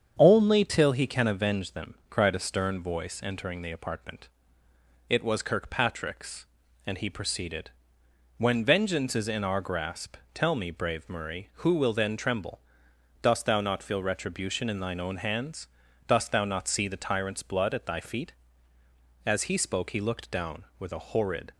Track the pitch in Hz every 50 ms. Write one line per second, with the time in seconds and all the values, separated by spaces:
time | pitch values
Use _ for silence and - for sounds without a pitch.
0 | _ _ _ - 151 175 214 226 208 208 214 208 202 - - - 151 143 127 127
1 | 139 123 - 127 120 113 101 92 104 104 101 98 92 - - 85 78 - - _
2 | _ _ - - 104 98 92 92 - - - 98 95 95 95 90 85 90 85 82
3 | 87 90 - - - 98 95 90 - 92 87 87 85 85 82 - - 87 82 -
4 | - - - - - - _ _ _ _ _ _ _ _ _ _ _ _ _ _
5 | _ _ 120 117 - 113 107 104 - - 117 98 - - - - 123 117 - -
6 | - 82 - - - - - - - _ _ _ _ _ _ _ _ 104 98 -
7 | 110 98 - - 101 - - - 90 82 85 80 - - - _ _ _ _ _
8 | _ _ _ _ _ _ _ - 113 120 120 117 110 113 156 196 220 202 180 147
9 | 135 127 - 117 104 113 110 107 101 95 95 98 87 - 90 85 78 82 90 -
10 | - - - - - _ _ - 151 165 165 123 92 87 82 - 90 85 82 80
11 | - - 92 82 80 78 82 90 95 - _ - - 165 175 160 139 120 107 113
12 | 107 107 110 - - 131 123 110 82 - - - _ _ _ _ _ - _ _
13 | _ _ _ _ - 120 117 - - - 110 104 101 101 98 - - - 107 98
14 | 92 95 92 - - 98 85 - 92 98 - - 127 117 104 95 92 92 90 87
15 | 90 92 95 90 - 107 104 117 127 156 156 - - _ _ _ _ - _ _
16 | _ - 123 113 - - - 110 101 101 98 92 - - - - 101 98 95 92
17 | - - 101 95 95 98 95 - - - 98 92 95 104 117 117 - - 92 107
18 | - - - 113 165 - - _ _ _ _ _ _ _ _ _ _ _ _ _
19 | _ _ _ _ - 113 107 101 - - 98 98 - - - 92 90 - - 107
20 | 101 113 117 - - - - 92 85 80 76 76 - - _ _ 98 87 87 80
21 | - - - 113 107 95 85 - - - -